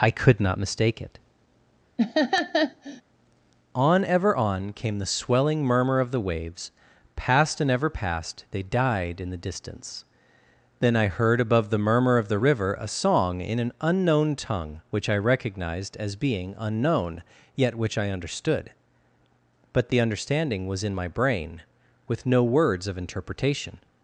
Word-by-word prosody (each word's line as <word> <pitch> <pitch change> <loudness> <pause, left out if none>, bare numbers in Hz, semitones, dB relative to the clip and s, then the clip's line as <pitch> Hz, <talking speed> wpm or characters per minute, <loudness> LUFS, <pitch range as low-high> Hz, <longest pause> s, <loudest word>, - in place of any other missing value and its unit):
I 110 - +7
could 130 +2 +5
not 95 -2 0
mistake 105 +4 0
it. - - -14 2.6
On, 170 +9 +4
ever 180 +4 +3
on, 100 -1 -1
came 105 0 -5
the 95 - -5
swelling 140 - +1
murmur 125 +1 +3
of 130 -1 0
the 130 - 0
waves, 85 -1 -6 0.5
past 155 +5 +3
and 140 -4 +2
ever 145 +5 +2
past 85 - -6
they 95 - -4
died 95 -5 -1
in 90 0 -7
the 90 - -7
distance. - - -10 0.7
Then 120 -2 +3
I 110 -2 +3
heard 115 +4 +2
above 115 -2 +3
the 110 - +1
murmur 120 +4 +4
of 110 -3 0
the 105 -2 0
river 100 -6 +2
a 110 - -8
song 90 - +1
in 110 +6 -3
an 120 0 -2
unknown 155 -3 +3
tongue 80 - -6
which 105 0 -3
I 105 - +2
recognized 100 -6 -2
as 105 -2 -5
being 100 -5 -3
unknown, 110 - -1 0.3
yet 125 -4 +2
which 115 -1 -3
I 100 -2 -1
understood; 90 -4 -4 1.0
but - - +1
the 125 - +3
understanding 115 - -1
was 95 +2 -4
in 100 -2 -2
my 90 -1 -4
brain, 85 - -2 0.4
with 115 +1 -5
no 125 -1 +5
words 120 - +2
of 95 -2 -6
interpretation. 95 +10 -4
110 Hz, 150 wpm, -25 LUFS, 95-130 Hz, 2.6 s, I